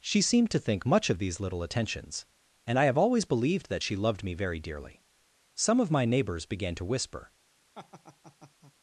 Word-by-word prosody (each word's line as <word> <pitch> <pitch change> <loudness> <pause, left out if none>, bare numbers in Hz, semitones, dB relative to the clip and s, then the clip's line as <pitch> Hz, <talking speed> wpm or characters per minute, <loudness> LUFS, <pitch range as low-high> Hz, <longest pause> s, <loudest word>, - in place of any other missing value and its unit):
She 205 -2 +3
seemed 230 +5 +5
to 160 - +2
think 105 -9 -2
much - - +4
of - - +1
these 95 -1 -5
little 90 -2 -5
attentions, 110 +5 -4 0.4
and 120 +3 +1
I - - +6
have 135 - +3
always 225 -2 +4
believed 140 +8 0
that - - -4
she 105 - -1
loved 105 0 -1
me 90 -3 -6
very 85 -3 -4
dearly. 75 -3 -12 0.5
Some 225 +4 +4
of 230 -8 +1
my 140 -5 +3
neighbors 115 - 0
began 85 -1 -5
to 90 -1 -8
whisper 130 +3 -5
115 Hz, 185 wpm, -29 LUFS, -, 0.5 s, I